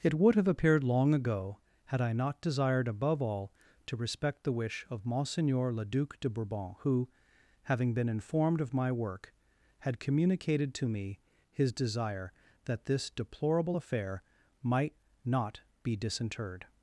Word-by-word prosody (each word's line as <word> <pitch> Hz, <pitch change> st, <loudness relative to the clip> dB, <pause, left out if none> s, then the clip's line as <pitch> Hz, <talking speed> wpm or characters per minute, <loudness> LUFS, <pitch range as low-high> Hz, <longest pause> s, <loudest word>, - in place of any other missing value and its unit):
"It 165 Hz, -2 st, +4 dB
would 215 Hz, +8 st, +8 dB
have 205 Hz, -2 st, +5 dB
appeared 160 Hz, -5 st, +6 dB
long 130 Hz, +4 st, +5 dB
ago, 105 Hz, -8 st, -1 dB, 0.3 s
had 130 Hz, -2 st, -1 dB
I 120 Hz, -1 st, +2 dB
not 130 Hz, +5 st, -1 dB
desired 130 Hz, -6 st, +2 dB
above 140 Hz, +7 st, +1 dB
all 100 Hz, -4 st, -3 dB, 0.3 s
to 130 Hz, -, -5 dB
respect 120 Hz, +5 st, -2 dB
the 140 Hz, -, +1 dB
wish 115 Hz, -3 st, -3 dB
of 120 Hz, -3 st, -8 dB
Monseigneur 130 Hz, 0 st, +1 dB
le 110 Hz, -2 st, -3 dB
Duc 135 Hz, +7 st, -2 dB
de 135 Hz, -, -1 dB
Bourbon, 105 Hz, -4 st, -5 dB
who, 125 Hz, -3 st, +2 dB, 0.6 s
having 125 Hz, -2 st, +1 dB
been 120 Hz, 0 st, +1 dB
informed 155 Hz, -, +2 dB
of 140 Hz, -3 st, -4 dB
my 130 Hz, -1 st, +2 dB
work, 110 Hz, -6 st, -4 dB, 0.5 s
had 130 Hz, -5 st, -3 dB
communicated 150 Hz, -1 st, +2 dB
to 130 Hz, -, -1 dB
me 100 Hz, -3 st, -4 dB, 0.3 s
his 135 Hz, -3 st, +2 dB
desire 110 Hz, -6 st, -3 dB, 0.3 s
that 115 Hz, -3 st, -4 dB
this 135 Hz, -1 st, 0 dB
deplorable 160 Hz, -, 0 dB
affair 105 Hz, -, -3 dB, 0.4 s
might 130 Hz, +5 st, +2 dB, 0.3 s
not 120 Hz, -6 st, 0 dB, 0.2 s
be 115 Hz, -3 st, -1 dB
disinterred. 105 Hz, -3 st, -4 dB
125 Hz, 155 wpm, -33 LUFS, 110-145 Hz, 0.6 s, would